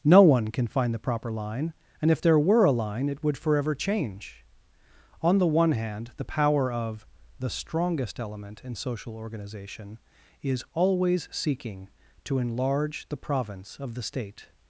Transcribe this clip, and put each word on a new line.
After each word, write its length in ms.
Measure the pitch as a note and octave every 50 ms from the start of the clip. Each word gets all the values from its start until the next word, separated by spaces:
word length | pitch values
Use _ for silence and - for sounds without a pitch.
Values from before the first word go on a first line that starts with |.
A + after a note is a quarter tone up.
| -
No 180 | D3 E3+ G3
one 280 | G3 E3 C3+ A#2+ A2 A2
can 180 | - - A#2+
find 260 | A2+ - C#3 B2 A#2+ A2+
the 60 | A2
proper 320 | - C3 A#2+ A2+ - A#2
line, 420 | A2 A2 G#2+ G#2+ A2 B2 D3+ E3 - _ _ _ _ _
and 100 | - D#3+
if 100 | D#3+ -
there 180 | - E3+ D#3+ D3+
were 260 | D3 F3 G#3+ A#3+ G#3
a 60 | D3+
line 380 | B2+ A#2+ A2 G#2+ G#2 A#2 C3+ C#3+
it 140 | C#3+ C#3+ -
would 140 | D3+ C#3
forever 380 | - - D#3 D3+ D3 C#3 D3+ D3
change. 680 | - - F#3+ G#3 A3 D3+ G#2+ F#2 G2 - - - - - - - - _ _ _ _ _ _ - - _ _ - - -
On 160 | E3 F#3+ G3
the 80 | F#3
one 240 | E3 D3+ D#3+ E3 E3
hand, 400 | C#3+ A2+ A2+ A2 G#2 G#2+ A#2 A#2 -
the 80 | - C3
power 480 | - - D3+ D3 D3 D3+ D3 C3 B2+
of 340 | A#2+ A#2+ A#2 A2+ A2 G#2+ - - - - - - - -
the 100 | B2 A#2+
strongest 680 | - - - - - D#3+ F3 F3+ F3 C#3+ B2 - - -
element 420 | A#2 G#2 G#2+ G#2 G2+ G2+ G#2+ - -
in 120 | B2+ A#2+
social 400 | - - B2+ A#2+ A2 - A#2+ A2
organization 840 | A2 A2 A2 A2 G#2+ G#2 G2+ G#2 G2+ G2 G2 - - G#2 G2+ G#2+ A2 _ _ _ _ _ _ _ _
is 220 | - C3+ C3 B2 - _ _
always 540 | D#3+ F3+ G3 F#3+ F3+ F#3 F3+ F3+ F3+ - -
seeking 580 | - - - D#3 C#3 - - A2+ G2 F#2+ F#2+ - _ _ _ _ _ - _
to 120 | - C#3
enlarge 720 | C3 B2 A#2+ A#2 A#2+ B2+ C3+ C#3 C#3+ D3+ D3+ D3 - -
the 80 | _ -
province 600 | - - - D3 C3+ A#2+ G#2 G2+ F#2+ F#2+ - - -
of 140 | C3+ B2+ A2+
the 80 | A#2+
state. 460 | A2 - - C3 A2+ G2+ G2+ - - _ _ _ _